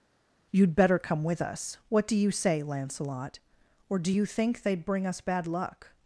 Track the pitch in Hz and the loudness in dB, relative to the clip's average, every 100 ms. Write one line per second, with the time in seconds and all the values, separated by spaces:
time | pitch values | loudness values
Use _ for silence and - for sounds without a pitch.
0 | _ _ _ _ _ 190 196 156 185 180 | _ _ _ _ _ 4 6 6 4 4
1 | - 156 156 170 - - - - _ 214 | 0 -2 -2 -4 -4 -6 -10 -12 _ 0
2 | 214 214 202 - 196 156 147 139 135 - | 2 2 2 2 0 0 -2 -6 -6 -6
3 | 143 131 139 - _ _ _ _ _ 190 | -6 -6 -10 -14 _ _ _ _ _ -2
4 | 170 196 202 - 226 233 208 185 160 196 | 0 0 0 0 -2 0 -2 -2 -2 -2
5 | 190 175 - 180 165 170 180 - - _ | -2 -4 -4 -4 -2 -6 -6 -10 -20 _